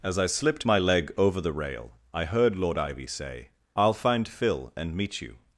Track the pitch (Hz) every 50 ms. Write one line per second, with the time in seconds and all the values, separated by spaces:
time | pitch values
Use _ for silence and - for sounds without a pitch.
0 | - 95 90 98 92 87 - - 139 151 151 - - 120 107 98 92 92 90 90
1 | 78 - - - 98 98 87 95 80 85 73 76 73 69 65 57 58 58 - _
2 | _ _ - 82 85 80 107 117 120 117 101 92 92 85 78 80 73 73 67 64
3 | 65 - - - 73 67 62 62 62 _ _ _ _ _ _ - 101 110 107 -
4 | - 123 120 117 110 - - - 127 113 87 67 64 60 _ - 85 82 82 92
5 | 101 98 - - - 58 57 58 _ _ _